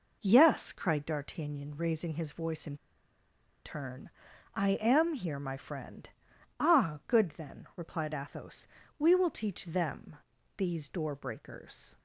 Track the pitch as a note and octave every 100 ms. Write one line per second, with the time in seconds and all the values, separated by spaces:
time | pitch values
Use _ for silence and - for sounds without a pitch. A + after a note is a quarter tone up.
0 | _ _ G3+ A#3 D#4 - - - F#3+ D3+
1 | D3+ D3+ C#3+ - D3 C#3+ C#3+ D3 E3 D#3+
2 | E3 D3+ D3+ - E3 D#3 - C#3+ _ _
3 | _ _ _ _ _ _ - D3+ C3+ B2+
4 | D#3 _ - - - - G3 G3 A3 C#4
5 | E4 C#4 F3 C#3+ C#3 C3+ - C#3+ - G#2
6 | - _ _ - - _ D4+ D#4 E3+ D3+
7 | - A#3 F3+ - D3 - - - E3 E3+
8 | D#3 C#3+ C#3 D3+ - - - - - _
9 | D#4 F4+ F4+ - G#3+ - E3+ E3+ D#3 -
10 | - D3+ _ _ _ - F#3 E3 D3 F3
11 | D#3 C#3+ C3 A2 - - - - - -